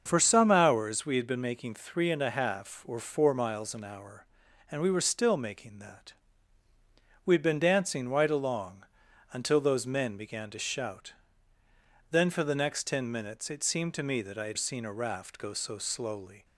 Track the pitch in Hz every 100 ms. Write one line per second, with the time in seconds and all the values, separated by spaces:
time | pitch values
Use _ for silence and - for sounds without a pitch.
0 | - 170 - 226 220 185 165 117 107 110
1 | 156 127 120 127 123 120 123 107 - 170
2 | 170 156 135 117 120 98 - - - 117
3 | - - 151 127 117 107 110 113 101 101
4 | 101 104 _ _ _ _ _ 147 180 180
5 | - - 233 180 110 101 113 104 101 98
6 | - _ _ _ _ _ _ _ _ _
7 | _ _ - 170 165 151 170 196 185 139
8 | 123 135 156 147 135 117 92 95 - _
9 | _ - _ 127 120 147 143 131 120 139
10 | 123 101 107 110 107 107 - - 117 95
11 | - - _ _ _ _ _ _ _ _
12 | _ 165 180 175 147 143 143 - - 139
13 | 120 117 104 110 - 147 - 165 170 160
14 | 143 131 98 101 107 107 - 127 113 101
15 | 120 92 95 - 104 104 - 104 - -
16 | 117 104 95 101 _